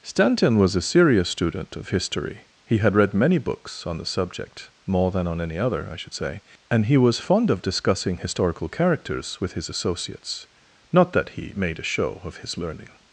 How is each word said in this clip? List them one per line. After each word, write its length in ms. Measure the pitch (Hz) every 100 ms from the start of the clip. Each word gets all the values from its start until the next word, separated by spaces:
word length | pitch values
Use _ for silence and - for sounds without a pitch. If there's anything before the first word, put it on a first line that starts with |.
Stanton 540 | - - 220 247 165 110
was 180 | 95
a 60 | 95
serious 480 | - 170 170 107 87
student 460 | - 87 - -
of 140 | - -
history. 560 | 98 - 87 73 - _ _
He 140 | _ 110
had 180 | 104
read 180 | 98 101
many 240 | 98 139 180
books 480 | - - - -
on 120 | - 80
the 80 |
subject 680 | - - 90 - - - - _
more 260 | - 92 92
than 160 | 95 87
on 140 | 82
any 160 | 85 80
other, 320 | 123 85 -
I 60 |
should 180 | 80 -
say 280 | - 69 - _ - _
and 140 | 113
he 120 | 107 139
was 220 | 123 113
fond 300 | - 196 226
of 120 | 98
discussing 560 | - - - 95 98 87
historical 520 | 92 - 90 82 82
characters 720 | - 175 156 - 65 - -
with 120 | 92
his 160 | - -
associates; 800 | - - 87 - - - - - _ _ _ _
not 220 | 175 180
that 160 | 95 -
he 240 | - -
made 240 | 101 90 80
a 40 |
show 380 | - - 76 -
of 140 | 87 -
his 200 | - -
learning. 320 | 85 80 - _ _